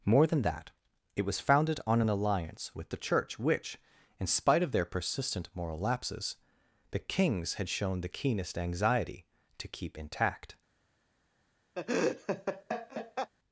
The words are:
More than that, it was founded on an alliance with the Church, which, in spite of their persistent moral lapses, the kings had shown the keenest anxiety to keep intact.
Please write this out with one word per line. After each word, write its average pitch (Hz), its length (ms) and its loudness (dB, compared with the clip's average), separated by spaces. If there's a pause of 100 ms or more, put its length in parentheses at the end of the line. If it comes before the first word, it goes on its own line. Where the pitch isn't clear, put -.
More 127 200 8
than 160 160 2
that, 82 300 -2 (440)
it 104 80 0
was 95 160 -2
founded 156 460 4
on 113 160 4
an 113 80 4
alliance 101 680 0
with - 160 -8
the - 60 -2
Church, - 420 0
which, - 400 -2 (420)
in 98 60 0
spite 147 360 2
of 151 100 0
their 95 120 2
persistent - 720 -4
moral 82 240 -4
lapses, - 580 -4 (540)
the - 80 -4
kings 110 560 0
had 95 140 -4
shown 95 320 -2
the 87 80 -4
keenest 104 500 -2
anxiety 87 680 0 (320)
to - 100 -10
keep - 300 -8
intact. - 600 -2 (3000)